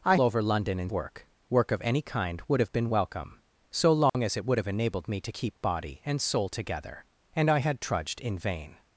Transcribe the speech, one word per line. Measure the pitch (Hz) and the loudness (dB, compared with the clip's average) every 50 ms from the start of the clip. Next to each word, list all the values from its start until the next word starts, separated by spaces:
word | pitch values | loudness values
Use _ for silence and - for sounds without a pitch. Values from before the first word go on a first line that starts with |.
| - | 4
I | 190 190 165 | 4 4 6
over | 131 120 104 117 | 6 4 4 2
London | 107 107 107 107 101 92 95 | 2 2 2 2 0 0 -2
in | 92 90 95 | -2 -2 -2
work, | 113 90 76 - _ - - _ _ _ _ _ | -2 -4 -4 -4 _ -18 -20 _ _ _ _ _
work | 123 123 113 - | 2 2 4 4
of | 113 92 | -2 -2
any | - 113 123 147 | 0 0 0 0
kind | - - - 123 95 87 87 85 - | -2 -2 -4 -2 -2 -2 -4 -6 -2
would | - 143 127 | 0 2 2
have | 117 - | 2 2
been | - 120 117 113 | 2 -2 0 2
welcome, | 113 104 92 - - 87 71 - - - _ _ _ _ _ _ | 2 2 0 0 -4 -10 -10 -10 -14 -20 _ _ _ _ _ _
so | - - - 165 | -4 2 4 4
long | 160 151 151 135 - 127 | 6 6 4 4 4 2
as | 117 101 - | 0 0 0
it | 110 95 | -2 0
would | 120 127 110 | 2 0 2
have | 92 98 | 2 0
enabled | 98 104 117 113 90 92 - - | -2 0 0 0 0 -2 -4 -4
me | 107 98 | -4 -4
to | - - | -4 -8
keep | - - - 107 _ _ | -6 -4 -6 -6 _ _
body | - 101 87 85 - 127 135 - _ | -2 -2 -2 -2 -4 -8 -12 -10 _
and | 151 143 139 | -4 -4 -2
soul | - - - 123 101 92 | -2 -2 0 0 -2 -2
together. | - - 104 - 90 73 - - - - - _ _ _ _ _ _ | -4 -8 -6 -4 -6 -6 -6 -12 -14 -16 -18 _ _ _ _ _ _
And | 160 156 156 | 0 2 4
I | 151 147 | 2 2
had | 135 156 143 - | 2 0 -2 -4
trudged | - - 104 85 82 - - - | -4 -2 -2 -2 -2 -6 -10 -6
in | - 120 98 | -6 -6 -6
vain. | 87 - 104 90 80 76 76 - - _ _ _ | -4 -4 -4 -4 -4 -8 -14 -18 -20 _ _ _